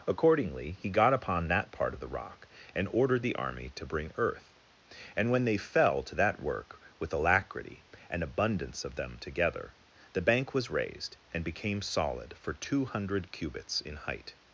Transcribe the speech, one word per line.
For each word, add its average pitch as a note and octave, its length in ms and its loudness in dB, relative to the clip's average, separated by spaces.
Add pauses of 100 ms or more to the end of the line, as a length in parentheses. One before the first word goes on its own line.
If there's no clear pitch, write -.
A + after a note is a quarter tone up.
Accordingly, F#2+ 640 4
he G2 180 -6
got G#2+ 240 6
upon F2 340 0
that F2+ 240 0
part B1+ 220 -2
of B1+ 60 -12
the B1+ 80 -8
rock, - 400 -10 (260)
and F#2 180 0
ordered B2+ 320 4
the A#2+ 140 0
army B1+ 380 -6
to - 120 -10
bring D#2 300 -4
earth; - 380 -2 (600)
and A2+ 160 2
when B2+ 140 4
they A2 140 4
fell F#2 440 4
to - 120 -10
that F#2+ 260 2
work C2 420 -6 (160)
with D#2+ 140 -4
alacrity, E2 720 0 (240)
and E2+ 140 -2
abundance E2 600 0
of C2+ 120 -8
them B1+ 260 -6
together, C#2+ 540 -2 (400)
the F#2 80 0
bank A#2+ 320 2
was B2+ 160 0
raised, - 480 -4 (160)
and E2+ 100 -2
became G2+ 380 -4
solid B1+ 560 -2
for - 160 -6
two C#3 320 0
hundred G2 440 -2
cubits - 520 -6
in D2 140 -10
height. - 400 -8 (180)